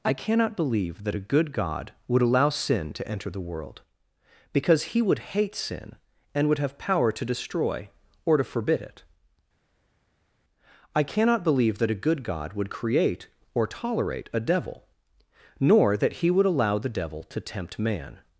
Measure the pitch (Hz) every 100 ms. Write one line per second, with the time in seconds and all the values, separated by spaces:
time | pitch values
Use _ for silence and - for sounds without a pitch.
0 | - - - 226 226 208 147 110 90 85
1 | 101 101 98 143 160 131 87 76 - -
2 | - 120 120 127 147 - - 110 78 -
3 | - 104 98 95 87 80 76 - _ _
4 | _ _ _ _ _ - - 160 - 233
5 | 214 156 - 202 208 - - 85 - -
6 | _ _ _ 147 147 143 143 - - 185
7 | 117 - 120 120 - 170 123 - 98 _
8 | _ _ - 151 131 123 110 156 - -
9 | - _ _ _ _ _ _ _ _ _
10 | _ _ _ _ _ _ _ - _ 151
11 | 143 - 226 233 170 135 117 101 113 104
12 | 151 160 110 82 76 101 98 - 117 135
13 | 160 90 - _ _ 123 110 - 240 214
14 | 92 65 - 117 113 - 120 - _ _
15 | _ _ _ _ - - 135 180 117 104
16 | 127 - 170 180 196 160 107 104 123 107
17 | 82 78 - - - 107 87 - 110 98
18 | 67 - _